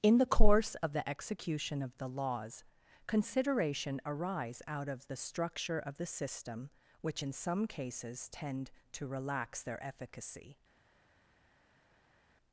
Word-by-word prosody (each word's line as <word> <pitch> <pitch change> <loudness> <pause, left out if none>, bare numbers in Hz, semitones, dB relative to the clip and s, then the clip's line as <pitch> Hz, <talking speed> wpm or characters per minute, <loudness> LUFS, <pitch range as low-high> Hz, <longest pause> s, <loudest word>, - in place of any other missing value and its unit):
In 215 +3 +12
the 260 - +9
course 220 -2 +7
of 160 -3 -1
the 150 - +1
execution 150 -2 -1
of 130 -1 -6
the 130 -1 -4
laws 125 -4 -2 0.4
consideration 210 - +3
arise 145 -5 -2
out 145 -2 -3
of 135 -1 -5
the 135 - -6
structure 170 +4 -1
of 145 -1 -5
the 175 - -2
system 130 -4 -4 0.3
which 155 -1 -1
in 135 -1 -2
some 175 +9 +1
cases 125 - -5
tend 135 -3 -5 0.2
to 145 - -4
relax 135 -2 -2
their - - -5
efficacy. - - -9
145 Hz, 130 wpm, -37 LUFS, 135-175 Hz, 0.4 s, In